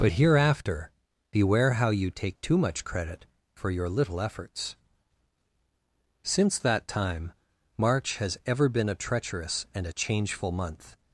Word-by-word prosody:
But 110 - +5
hereafter 145 - +4 0.4
beware 105 +6 +5
how 120 -1 +2
you 95 -3 0
take 95 +1 -7
too 165 - +3
much 180 - 0
credit 85 -2 -7 0.3
for 100 - -5
your 90 -1 -2
little 90 -1 -1
efforts." 110 0 -6 1.5
Since 195 0 +3
that 115 -5 +1
time 85 -5 -3 0.4
March 120 +4 +2
has 100 -5 -3
ever 135 +3 +3
been 115 -3 0
a 100 - -1
treacherous 100 -8 -3
and 95 -3 -5
a 85 - -7
changeful 105 0 -2
month. 90 -3 -7
105 Hz, 140 wpm, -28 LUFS, 90-125 Hz, 1.5 s, But